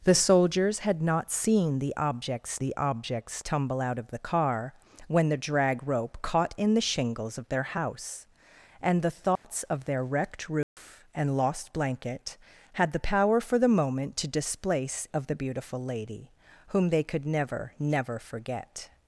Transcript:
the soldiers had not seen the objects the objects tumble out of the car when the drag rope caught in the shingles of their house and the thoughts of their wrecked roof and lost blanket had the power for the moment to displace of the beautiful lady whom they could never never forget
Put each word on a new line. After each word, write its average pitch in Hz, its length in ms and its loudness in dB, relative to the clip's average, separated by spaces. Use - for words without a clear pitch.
the 180 120 6
soldiers 185 640 4
had 175 240 0
not 165 260 0
seen 180 480 2
the 139 180 -2
objects 127 600 -4
the 135 180 -2
objects 123 680 -4
tumble 135 380 0
out 123 180 -2
of 117 100 -8
the 117 100 -10
car 135 560 0
when 160 220 4
the 147 80 2
drag 135 500 0
rope 120 320 -2
caught - 380 0
in 208 160 4
the 226 80 4
shingles 113 560 -2
of 120 100 -10
their 131 140 0
house - 640 -6
and 175 200 2
the 170 80 2
thoughts - 540 -2
of 139 220 -4
their 131 180 -2
wrecked 143 460 -4
roof - 520 -6
and 143 240 0
lost 135 340 -2
blanket 131 640 -4
had 170 180 2
the 165 80 -2
power 208 400 4
for 240 180 0
the 247 100 6
moment 139 500 2
to 147 180 -4
displace 147 760 -2
of 139 140 -2
the 151 100 -2
beautiful 131 480 -6
lady 113 460 -8
whom 185 220 2
they 160 120 4
could 147 240 -4
never 147 540 -2
never 135 400 0
forget - 680 -10